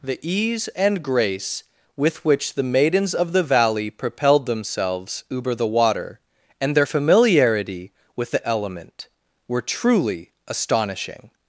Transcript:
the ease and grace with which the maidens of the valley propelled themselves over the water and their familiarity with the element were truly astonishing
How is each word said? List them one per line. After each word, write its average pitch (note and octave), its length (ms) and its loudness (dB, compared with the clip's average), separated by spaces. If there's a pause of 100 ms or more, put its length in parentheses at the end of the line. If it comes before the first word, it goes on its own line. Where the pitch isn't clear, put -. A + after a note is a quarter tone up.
the C3 180 -6
ease A3 480 -2
and G3 340 0
grace A2+ 600 -2 (320)
with D3+ 300 -2
which C#3+ 300 2
the C#3 80 0
maidens D#3+ 500 2
of E3+ 200 -2
the F#3 100 2
valley A2+ 460 2
propelled C#3 560 2
themselves G2 840 -6
over B2+ 240 -4
the A2+ 140 -2
water G#2+ 520 0 (400)
and C#3+ 160 -2
their C#3+ 100 4
familiarity C#3 1080 2 (220)
with A#2+ 200 -6
the - 140 -2
element G2 640 -6 (400)
were B2 140 -2
truly A#2+ 720 -2 (140)
astonishing - 840 -4 (180)